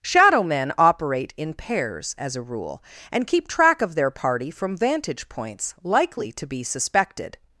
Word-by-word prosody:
Shadow 370 - +8
men 145 -7 -2
operate 160 -6 +3
in 155 +1 -6
pairs, 230 +8 -5
as 140 -2 -6
a 125 - -6
rule, 120 -2 -10 0.3
and 235 +2 -1
keep 345 -1 +1
track 330 -4 +5
of 195 -8 -2
their 135 - +2
party 130 0 -3
from 190 +3 -6
vantage 280 - -2
points 110 -5 -7
likely 185 - 0
to 155 - -10
be 130 -2 -8
suspected. 195 - -1
165 Hz, 165 wpm, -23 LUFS, -, 0.3 s, Shadow